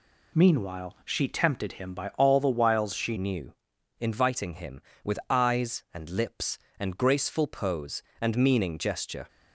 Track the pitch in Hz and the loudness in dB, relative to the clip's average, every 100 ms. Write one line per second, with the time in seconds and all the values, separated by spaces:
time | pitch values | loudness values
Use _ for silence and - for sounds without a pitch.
0 | _ _ _ 156 185 143 95 92 92 - | _ _ _ 6 6 6 0 -6 -10 -12
1 | - - 135 - 165 127 104 - 92 92 | -10 -2 -2 2 0 0 -6 -6 -8 -6
2 | 98 - 139 135 139 117 113 110 107 - | -8 2 4 4 2 4 4 4 0 -4
3 | - 110 98 90 60 _ _ _ _ _ | -4 -2 -2 -4 -8 _ _ _ _ _
4 | 117 110 127 123 92 82 80 67 _ _ | -4 0 0 0 -6 -8 -10 -12 _ _
5 | - 104 - 131 123 123 120 - _ 85 | -6 -6 0 2 2 2 -2 -6 _ -12
6 | 80 92 117 _ - - _ _ 98 92 | -4 -2 -2 _ -8 -8 _ _ -6 0
7 | 123 139 - - 151 - 101 82 73 - | 2 2 0 -2 -4 -2 -2 -2 -6 -12
8 | _ _ 113 113 135 127 92 80 107 92 | _ _ -2 4 4 4 2 -2 -4 -4
9 | - 69 64 _ _ | -8 -10 -12 _ _